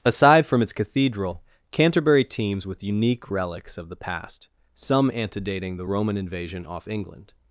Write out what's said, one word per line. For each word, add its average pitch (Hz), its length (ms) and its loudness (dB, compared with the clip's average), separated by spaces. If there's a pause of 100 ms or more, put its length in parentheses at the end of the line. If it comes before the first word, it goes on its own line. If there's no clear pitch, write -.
Aside 143 440 6
from 123 140 2
its 110 120 0
cathedral, 104 680 -2 (280)
Canterbury 156 540 4
teems 98 420 -4
with 95 160 -10
unique 107 480 0
relics 92 480 -6
of 82 120 -12
the 87 60 -10
past, - 520 -10 (260)
some 135 400 0
antedating 98 640 -6
the 90 100 -8
Roman 101 340 -2
invasion 87 500 -8
off 85 200 -12
England. 101 460 -10 (180)